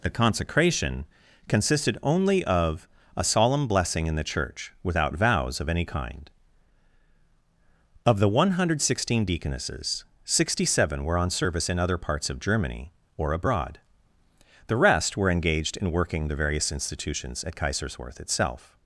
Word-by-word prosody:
The - - -2
"consecration" 115 - +1 0.4
consisted 145 +8 +2
only 185 +5 +3
of 85 -4 0 0.3
"a - - -2
solemn 135 +6 +4
blessing 90 -5 +1
in 80 - -2
the 75 - -2
Church, - - -5
without 85 -6 0
vows 65 0 +1
of - - -5
any 85 0 -1
kind." - - -9 1.7
Of 120 -4 +5
the 105 0 +5
one 190 - +4
hundred 175 -5 +1
sixteen 120 -5 +2
deaconesses, 75 -7 -4 0.2
sixty - - +3
seven 70 -1 +2
were 85 +2 0
on 90 +1 0
service 85 -1 -1
in 90 - -1
other 90 0 0
parts 85 - -3
of 65 - -9
Germany, 80 - -2 0.2
or 75 -2 -3
abroad; 85 +4 -2 0.9
the - - -1
rest - - +5
were 95 -2 +2
engaged 80 -3 0
in 95 -4 -3
working 85 -2 -2
the 75 0 -4
various 75 0 0
institutions 60 0 -5
at - - -9
Kaiserswerth - - -5
itself. - - -3
90 Hz, 145 wpm, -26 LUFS, 80-110 Hz, 1.7 s, Of